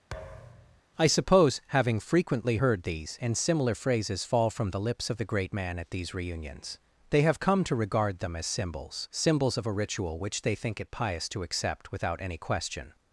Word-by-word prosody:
I 160 Hz, -, +6 dB
suppose, 160 Hz, -, +6 dB
having 125 Hz, -5 st, +3 dB
frequently 125 Hz, -, +1 dB
heard 115 Hz, -6 st, +2 dB
these 80 Hz, -4 st, -6 dB
and 115 Hz, -3 st, -1 dB
similar 135 Hz, -10 st, +2 dB
phrases 105 Hz, -6 st, -1 dB
fall 115 Hz, -3 st, +3 dB
from 105 Hz, -4 st, -3 dB
the 100 Hz, -, -4 dB
lips 120 Hz, +3 st, -2 dB
of 125 Hz, -, -4 dB
the -, -, -5 dB
great 100 Hz, -2 st, -2 dB
man 90 Hz, -4 st, -4 dB
at 85 Hz, -, -9 dB
these 90 Hz, -1 st, -6 dB
reunions, 80 Hz, -7 st, -8 dB, 0.3 s
they 150 Hz, -, +6 dB
have 160 Hz, 0 st, +4 dB
come 190 Hz, 0 st, +4 dB
to 150 Hz, -, 0 dB
regard 105 Hz, -4 st, 0 dB
them 85 Hz, -2 st, -5 dB
as 80 Hz, -, -5 dB
symbols 80 Hz, -3 st, -4 dB
symbols 145 Hz, -6 st, +2 dB
of -, -, -5 dB
a 110 Hz, -, -1 dB
ritual 100 Hz, -5 st, -3 dB
which 100 Hz, +4 st, -4 dB
they 110 Hz, -5 st, 0 dB
think 110 Hz, -1 st, -5 dB
it -, -, -9 dB
pious -, -, -3 dB
to -, -, -6 dB
accept -, -, -3 dB
without -, -, -4 dB
any 90 Hz, -4 st, -7 dB
question. -, -, -4 dB
110 Hz, 190 wpm, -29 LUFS, 90-130 Hz, 0.3 s, I